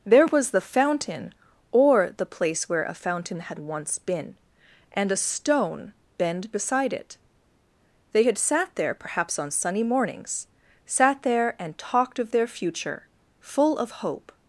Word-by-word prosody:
There 240 +9 +9
was 295 -6 +2
the 190 - +3
fountain 280 +8 0 0.4
or 245 -7 +7
the 185 - -5
place 165 -2 -2
where 165 -2 0
a - - -6
fountain 175 0 -5
had 170 - -11
once 155 0 -4
been, 180 -5 -6 0.5
and 200 0 0
a 195 - +1
stone 280 -3 0 0.2
bend 180 +4 -2
beside 255 +5 0
it. - - -9 0.9
They 215 - +5
had 235 -3 +2
sat 340 +9 +2
there - - -1
perhaps 170 -1 -3
on 145 - -5
sunny 180 +8 0
mornings, 250 +3 -2 0.4
sat 275 +1 +4
there 235 -2 +1
and 165 -4 -9
talked 250 0 0
of 235 -2 -3
their 235 -1 +2
future, 175 -8 -6 0.3
full 295 +2 +1
of - - -3
hope. - - -8
225 Hz, 155 wpm, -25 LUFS, 175-265 Hz, 0.9 s, There